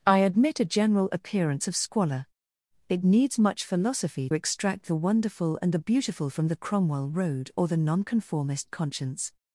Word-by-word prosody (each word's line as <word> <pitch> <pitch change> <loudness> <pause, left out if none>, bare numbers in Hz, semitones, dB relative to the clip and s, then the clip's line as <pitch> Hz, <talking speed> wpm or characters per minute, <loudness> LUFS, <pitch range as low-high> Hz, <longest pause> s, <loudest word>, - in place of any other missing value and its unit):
I 195 -1 +8
admit 230 - +4
a 240 - +3
general 205 +1 +3
appearance 170 -5 -2
of 190 - -3
squalor; 150 - 0 0.6
it 180 0 -1
needs 235 +8 +5
much 205 -3 +3
philosophy 180 - -2
extract 195 +5 -1
the 170 - -1
wonderful 185 -2 0
and 180 -1 +1
the 175 -3 -1
beautiful 220 - 0
from 160 +4 -1
the 165 - -1
Cromwell 150 -7 -1
Road 150 -6 -3
or 175 - +2
the 170 - -2
Nonconformist 160 - -1
conscience. 140 -4 -5
180 Hz, 155 wpm, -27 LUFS, 155-205 Hz, 0.6 s, I